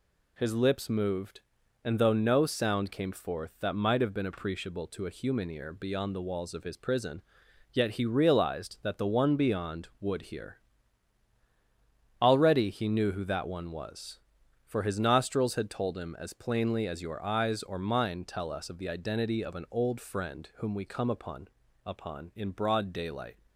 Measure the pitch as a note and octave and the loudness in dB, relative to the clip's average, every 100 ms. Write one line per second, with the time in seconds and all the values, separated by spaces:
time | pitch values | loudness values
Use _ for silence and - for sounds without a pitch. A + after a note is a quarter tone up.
0 | _ _ _ - A#2+ A2+ B2+ C3+ - A2 | _ _ _ -4 -2 4 2 2 -2 0
1 | G2+ F#2+ G2 - _ _ _ _ A#2+ A2+ | 0 -2 -6 -16 _ _ _ _ -2 4
2 | A2+ A2 A2 C3 D#3 - A2 G2+ G2+ - | 4 6 4 4 4 0 0 0 -2 -4
3 | F#2+ - - E2+ D#2 _ G2+ F#2 G#2+ B2 | -6 -6 -6 -6 -6 _ -4 0 2 4
4 | A#2 G2+ F#2+ - G2+ F#2 G2 F2 F2 - | 2 0 -6 -4 -4 -4 -6 -8 -8 -6
5 | F2+ - B2+ C3 F2 D#2 C#2+ F2 F#2+ G2 | -8 -4 -2 -2 -2 -6 -10 -8 -4 -2
6 | G2+ F#2+ F2+ F2+ F2 E2+ F2 - - B2+ | -2 -4 -4 -4 -4 -6 -8 -6 0 0
7 | G2 D2+ _ _ _ - - - A#2 G#2 | -2 -10 _ _ _ -20 -4 0 0 0
8 | A#2 B2 E3 B2+ E2 C#2+ - - G#2 - | 2 4 6 6 4 0 -8 -6 -4 0
9 | G2+ A2+ C#3+ C#3+ C#3 F#2+ E2+ E2 E2+ _ | 2 4 4 4 4 2 -2 -6 -10 _
10 | G2 F2+ - C#2 G#1 - _ _ _ _ | -2 -2 -6 -10 -12 -16 _ _ _ _
11 | _ _ _ _ _ _ _ _ _ _ | _ _ _ _ _ _ _ _ _ _
12 | _ _ B2 C3+ D#3+ C#3+ G#2 - G#2+ G#2+ | _ _ 6 8 8 6 2 0 0 2
13 | G#2 F#2+ F#2+ F#2 C2 F2+ E2+ D#2+ A#1+ - | 2 0 -2 -2 -2 -6 -8 -8 -10 -12
14 | - - _ _ _ _ _ A2+ G2+ G2+ | -14 -16 _ _ _ _ _ -2 0 2
15 | A2+ B2+ - C#3 B2 - A2 - F#2+ F2+ | 6 4 4 0 2 0 -4 -2 -4 -4
16 | E2+ - - - - A#2 A2+ A2+ G#2 E2+ | -8 -8 -12 -8 -2 2 2 2 0 -4
17 | F2 D2+ G2 A2 A2+ G#2+ - F#2 G2 A#2+ | -6 -6 -2 0 0 -2 -4 -4 0 2
18 | A2+ F2 F2+ - E2 C#2+ - F2 - F2 | 0 -2 -6 -6 -4 -6 -8 -8 -6 -4
19 | F2 A2 A2+ A2+ E2 F2 - A#2 B2 A#2+ | -2 0 0 -2 -2 -8 -6 0 0 -2
20 | - G2 F2 C#2+ D#2+ - A2 G2+ F#2+ - | -6 -4 -4 -8 -14 -6 -4 -4 -4 -2
21 | B2 A2 - C2+ F#2+ _ _ _ - F#2+ | -2 -2 -6 -10 -14 _ _ _ -10 -8
22 | - C#2+ E2+ - G2+ F#2 G#2+ A2 G2 E2+ | -8 -10 -12 -6 -6 -2 2 2 0 -4
23 | E2+ C#2 A#1+ - _ | -6 -6 -10 -14 _